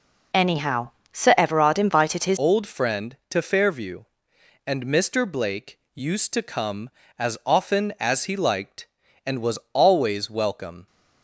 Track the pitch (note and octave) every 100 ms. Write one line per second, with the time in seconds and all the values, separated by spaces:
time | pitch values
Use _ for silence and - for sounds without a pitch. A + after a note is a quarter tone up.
0 | _ _ _ F#3+ F3+ D#3+ C#3+ A#2+ A#2+ _
1 | _ - B3+ - E3 D#3+ D3+ D#3+ G#3 D#3+
2 | D#3 E3+ - F#3+ D3 G#3+ G3+ - B2 G#2
3 | A2+ - _ F3 - F#3+ G3+ C#3+ G2 F2+
4 | - _ _ _ _ _ - C#3 B2 D3
5 | F#3+ B3+ A#3 C#3+ G#2+ G2 - - _ -
6 | C#3 G3+ - A#3+ - - G#2+ G2+ A2+ _
7 | _ - A#2+ A2+ - E3 - G3+ G#3 -
8 | A#2 C3 - G3 D3 G2 G2+ - - _
9 | _ _ - C3 A#2 G#2+ _ - F3 F3+
10 | A#2 G2+ G#2 A2 G#2+ - F2+ F2 F2+ _
11 | _ _